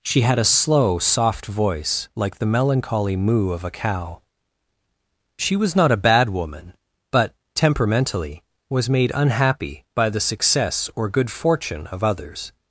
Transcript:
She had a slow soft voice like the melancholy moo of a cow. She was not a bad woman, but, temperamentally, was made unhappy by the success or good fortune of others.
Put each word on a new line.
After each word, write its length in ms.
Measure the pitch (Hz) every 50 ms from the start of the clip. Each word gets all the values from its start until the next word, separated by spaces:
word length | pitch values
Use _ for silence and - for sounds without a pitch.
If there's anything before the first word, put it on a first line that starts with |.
| _
She 180 | - - 135
had 180 | 113 123 127 117
a 60 | 110
slow 540 | - - - - 151 151 147 127 101 90 85
soft 460 | - - - 123 117 113 107 - -
voice 640 | - 98 107 107 101 87 76 73 - - - - - _
like 220 | 107 104 98 -
the 80 | _ 113
melancholy 680 | 107 110 120 131 139 135 131 - - 113 107 104 101 95
moo 360 | 92 98 107 117 113 101 92
of 120 | 87 87 87
a 80 | 90
cow. 500 | - - - 110 98 90 85 85 82 - _ _ _ _ _ _ _ _ _ _ _ _ _ _ _ _ _ _ _ _ _ _ _
She 180 | - - - 190
was 200 | 202 220 190 160
not 160 | 190 170 143
a 60 | 120
bad 320 | 104 95 117 110 120 127 113
woman, 440 | 95 92 85 78 73 73 80 87 - _ _ _ _ _ _ _
but, 220 | - 123 113 - _ _ _ _ _
temperamentally, 880 | - 160 156 147 - 120 104 110 120 135 - - 95 80 73 73 - _ _ _ _ _ _
was 200 | 131 127 120 123
made 220 | 131 127 127 120 -
unhappy 720 | - 147 147 113 120 135 135 131 _ 95 69 71 - _ _ _
by 140 | 120 113 110
the 100 | 107 107
success 720 | - - 113 - - - - 147 117 - - - - - -
or 140 | - 110 101
good 200 | 101 131 127 117
fortune 580 | - - - 165 165 156 - - 90 78 80
of 160 | - 95 92 110
others. 480 | 110 101 85 73 - - - - - _ _ _ _